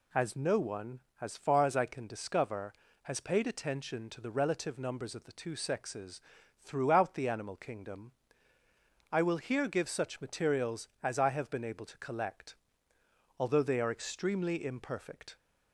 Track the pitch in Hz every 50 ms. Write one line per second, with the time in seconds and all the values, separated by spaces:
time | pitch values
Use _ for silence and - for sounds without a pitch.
0 | _ _ - 135 127 110 - 139 139 165 208 226 151 104 104 101 104 120 127 127
1 | _ _ _ _ 123 107 - - - 156 143 143 143 139 131 135 123 117 - 135
2 | 117 104 107 - - - - 156 143 110 110 101 98 104 - _ _ _ _ _
3 | _ - 131 - _ - 170 208 226 247 - - - 156 135 139 135 - 131 120
4 | 113 110 - 127 117 117 104 135 139 156 160 - - 160 127 135 127 127 127 123
5 | 127 104 - 117 - - - - - 170 156 - - - 135 117 - - - 113
6 | 95 92 90 - _ - - - - _ _ _ - - - 139 131 135 160 180
7 | 190 180 - - 135 123 113 110 104 104 95 - - - 120 104 95 104 98 95
8 | 107 123 _ _ _ _ _ _ _ _ _ _ _ _ _ _ _ _ _ _
9 | _ _ - 160 170 175 170 160 - - 254 277 285 214 - 185 170 - - -
10 | 156 - - - 139 131 - - 170 151 143 135 123 117 113 113 - _ _ _
11 | - 131 123 143 135 135 131 151 135 - - 127 117 113 110 - 110 - - _
12 | - - 113 113 113 98 - _ - - - _ _ _ _ _ _ _ _ _
13 | _ _ _ _ _ _ _ - 127 117 139 151 139 123 131 123 117 117 113 -
14 | - - - - - 190 202 190 175 170 170 156 - 135 127 120 - - 131 107
15 | - - - _ - - - _ _ _ _ _ _ _